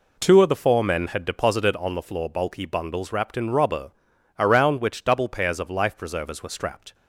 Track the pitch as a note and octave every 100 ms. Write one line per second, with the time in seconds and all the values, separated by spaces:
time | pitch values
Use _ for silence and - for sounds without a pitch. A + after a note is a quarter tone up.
0 | _ _ - F#3+ F#3 - C3+ A#2+ G#2+ E2+
1 | F2 G#2 F2 - A#2 G#2+ G2+ F2 F#2 F2
2 | - F2 D#2+ F2 F2+ - F2 E2+ E2 F2
3 | F#2 G#2 - B2 A#2 C3+ C3+ D#2 C2+ _
4 | _ _ _ - G#2 A#2+ C#3+ C#3 A2+ -
5 | - B2+ B2 - F2+ E2+ E2+ F#2+ G#2 -
6 | E2+ E2 D2+ D2+ - - E2+ C#2 - _